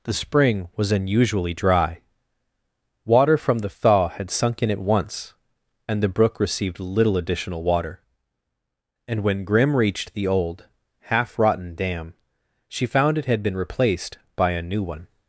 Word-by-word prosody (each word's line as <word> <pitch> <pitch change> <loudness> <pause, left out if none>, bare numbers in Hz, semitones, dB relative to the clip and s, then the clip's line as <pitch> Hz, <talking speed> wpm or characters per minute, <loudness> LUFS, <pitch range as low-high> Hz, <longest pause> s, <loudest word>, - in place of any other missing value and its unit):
The - - -4
spring 120 -12 +2
was 105 -1 -1
unusually 100 -2 +1
dry; 85 -1 +1 1.0
water 135 +7 +6
from 130 -5 0
the 100 -2 -5
thaw 100 -5 +4
had 95 -1 -9
sunk 120 +2 -1
in 115 - +2
at 100 - -3
once, 100 -2 -2 0.5
and 105 -1 -2
the 105 - +2
brook 110 +4 +2
received 100 -2 -2
little 100 +2 +1
additional 90 -1 -4
water; 85 -2 -2 1.0
and 115 -3 -4
when 100 -2 -1
Grim 120 +8 +3
reached 105 -7 0
the 100 -2 -4
old, 90 -3 -2 0.3
half 120 +2 -1
rotten 95 -6 +1
dam, 85 -2 -5 0.5
she 125 - -3
found 140 +6 +2
it 150 - -3
had 115 -4 0
been 100 -3 -3
replaced 90 - -2 0.2
by 90 -1 +3
a 85 -1 -3
new 100 +5 -4
one. 85 -2 -9
100 Hz, 155 wpm, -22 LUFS, 90-115 Hz, 1.0 s, water